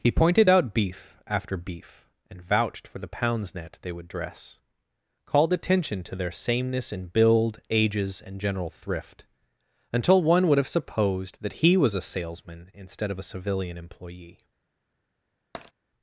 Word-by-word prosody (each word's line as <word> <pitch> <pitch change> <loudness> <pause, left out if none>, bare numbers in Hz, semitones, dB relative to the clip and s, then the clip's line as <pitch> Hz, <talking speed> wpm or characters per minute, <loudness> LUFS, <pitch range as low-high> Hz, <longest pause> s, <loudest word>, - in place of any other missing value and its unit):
He 120 - +4
pointed 180 - +5
out 185 - +6
beef 95 -3 -3
after 100 -2 -3
beef, 85 -1 -13 0.2
and 90 - -15
vouched 105 +5 0
for - - -13
the - - -9
pounds 115 -5 -2
net 90 -2 -12
they 90 - -6
would 85 0 -10
dress, 75 - -9 0.6
called 155 +5 +3
attention 170 - 0
to 95 - -10
their 90 -2 -4
sameness 125 +4 -2
in 95 -2 -7
build, 115 +3 +3
ages, 105 -3 +1
and 95 +1 -12
general 95 -4 -3
thrift, - - -8 0.7
until 180 +10 +5
one 175 +3 +5
would 145 -3 +5
have 140 - +1
supposed 100 - -2
that 105 +9 -5
he 180 +3 +8
was 120 - +3
a - - -1
salesman 85 0 -7
instead 100 +1 -7
of 95 - -6
a 95 - -5
civilian 95 -2 -4
employee. 85 +1 -15
100 Hz, 155 wpm, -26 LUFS, 90-120 Hz, 0.7 s, he